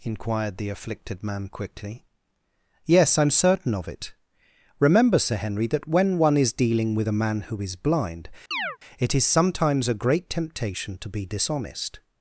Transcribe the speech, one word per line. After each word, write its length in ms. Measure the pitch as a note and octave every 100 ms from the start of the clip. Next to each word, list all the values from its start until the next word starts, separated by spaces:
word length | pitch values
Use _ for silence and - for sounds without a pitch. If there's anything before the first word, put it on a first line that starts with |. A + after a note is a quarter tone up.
inquired 540 | A#2+ G#2+ A#2 A2 G#2+ F#2+
the 120 | G#2
afflicted 540 | G2+ - G#2+ - F#2
man 260 | G#2+ G2+ G2
quickly. 560 | - G#2 - G2+ A#2 _ _ _ _ _ _ _ _
"Yes, 320 | - F3 D#3 -
I'm 120 | D3
certain 460 | - F3+ F#3+ B2+
of 120 | G2+ F2
it. 260 | - - _ _ _ _ _ _ _
Remember, 400 | C#3+ F#3+ B3 F#3+
Sir 160 | -
Henry, 320 | G#2 G#2+ G2+ A2+
that 200 | G#2+ -
when 300 | E3 G3 F3+
one 200 | D#3 D3
is 160 | B2
dealing 420 | - A#2+ A2+ A2+
with 120 | A2 G#2+
a 100 | G#2+
man 240 | A2 G#2+
who 200 | G2+ G#2
is 140 | G2
blind, 540 | F#2 C#3+ D#3+ F#2+ E2 - - - - F5+ A#4+ - -
it 160 | B2+
is 100 | C#3
sometimes 640 | - E3 F#3 E3+ D#3 C#3 A#2+
a 60 |
great 340 | G#2+ A#2+ E3 -
temptation 720 | E3+ D#3+ - G#2+ F#2 - F#2
to 100 | G#2
be 160 | G#2
dishonest." 760 | F#2+ G2+ - D3 F2+ - - - _ _